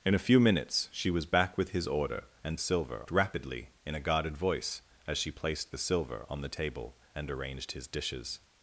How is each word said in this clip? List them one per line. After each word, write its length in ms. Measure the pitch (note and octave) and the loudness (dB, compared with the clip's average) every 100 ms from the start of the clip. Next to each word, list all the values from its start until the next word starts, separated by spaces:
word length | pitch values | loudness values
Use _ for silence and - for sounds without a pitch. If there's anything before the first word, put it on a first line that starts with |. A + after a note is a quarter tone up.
In 120 | G2 | 4
a 40 | F#2+ | 2
few 200 | - B2 | 8 8
minutes 500 | A#2 F2 - - - | 8 4 0 -4 -4
she 200 | - F#2+ | -4 0
was 160 | E2+ D#2+ | 0 4
back 300 | F2+ F2+ - | 4 4 0
with 120 | F2+ | -2
his 180 | F#2 E2+ | -2 0
order 360 | D2 D2 - - _ | 0 0 -4 -10 _
and 160 | D#2+ D#2+ | -6 -6
silver 480 | - F2+ C2+ A1+ A#1 | 0 0 0 -8 0
rapidly 600 | F2 G2 - C2 B1 - _ | 2 2 -2 -6 -10 -10 _
in 100 | D2+ | -6
a 60 | D2+ | -4
guarded 360 | C#2+ D#2+ D#2 D2 | 2 2 0 0
voice 440 | F#2 D2 - - _ _ - | 0 0 -4 -10 _ _ -6
as 100 | D2+ | -4
she 140 | D2+ | -4
placed 400 | - D#2+ D#2 - | -4 -4 -4 -6
the 60 | - | -6
silver 480 | - F2+ C2+ A1+ - | 0 0 0 -8 -8
on 120 | C#2+ | -8
the 80 | C#2 | -6
table 480 | - D2+ B1+ A1+ - _ | -4 -6 -6 -12 -14 _
and 160 | D2+ C#2+ | -10 -6
arranged 400 | C2+ C2+ C2 - | -6 -6 -8 -10
his 160 | C#2 B1+ | -10 -8
dishes. 540 | D2+ - C2 A1+ - _ _ | -6 -6 -8 -10 -12 _ _